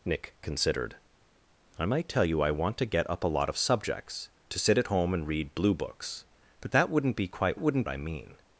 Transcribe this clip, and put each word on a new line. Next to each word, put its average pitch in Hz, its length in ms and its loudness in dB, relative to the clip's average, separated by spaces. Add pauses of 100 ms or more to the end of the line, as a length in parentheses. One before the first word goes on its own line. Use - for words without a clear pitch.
Nick - 380 -4
considered. 67 540 -2 (800)
"I 80 80 0
might 139 240 0
tell 110 160 4
you 80 160 2
I 73 80 4
want 78 300 0
to - 80 0
get 85 200 2
up - 160 -2
a 87 80 2
lot 71 180 2
of - 80 -6
subjects, - 720 -2 (200)
to - 80 -8
sit 107 220 4
at 123 80 0
home 90 260 2
and 80 140 -2
read 78 260 -2
blue 95 220 4
books; - 500 -10 (340)
but - 120 -8
that 131 180 4
wouldn't 139 260 2
be 101 120 0
quite - 320 0
wouldn't 139 280 0
I 69 80 -4
mean." 71 400 -8 (220)